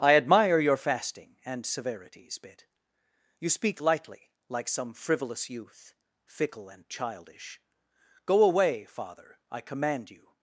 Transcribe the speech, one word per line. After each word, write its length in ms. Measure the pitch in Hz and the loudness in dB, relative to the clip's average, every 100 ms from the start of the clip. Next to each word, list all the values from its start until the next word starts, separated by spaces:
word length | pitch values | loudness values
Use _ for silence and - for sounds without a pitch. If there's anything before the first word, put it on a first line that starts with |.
"I 140 | 143 | 8
admire 420 | 151 127 196 208 165 | 6 6 4 6 2
your 200 | 147 139 | 2 0
fasting 580 | 151 123 - - 82 _ | 0 -4 -6 -12 -20 _
and 180 | 127 127 | -10 -8
severities, 760 | 110 - 123 107 90 - 90 - | -8 -6 -6 -8 -14 -20 -16 -16
bit 260 | 95 - _ _ _ _ _ _ _ _ | -16 -20 _ _ _ _ _ _ _ _
you 100 | 165 | -4
speak 340 | - 220 165 | -2 -2 0
lightly 500 | 156 160 - 101 _ _ _ | 0 0 -4 -20 _ _ _
like 220 | 123 120 | -8 -4
some 240 | - 123 | -6 -6
frivolous 560 | 110 - 156 131 117 - | -10 -2 -2 -2 -8 -8
youth, 440 | 120 101 _ - _ _ _ | -10 -12 _ -20 _ _ _
fickle 440 | _ - 151 113 95 | _ -6 -6 -6 -18
and 200 | 92 _ | -20 _
childish. 720 | - 120 98 85 - - - _ _ _ _ _ _ | -8 -8 -8 -18 -20 -20 -20 _ _ _ _ _ _
Go 180 | - 196 | 2 6
away, 400 | 208 175 185 117 | 6 6 2 0
Father, 540 | 98 - 95 87 73 _ _ | -10 -12 -12 -12 -20 _ _
I 80 | 120 | -12
command 500 | - 139 147 139 101 | -10 -4 -2 -4 -8
you!" 200 | 98 _ _ | -20 _ _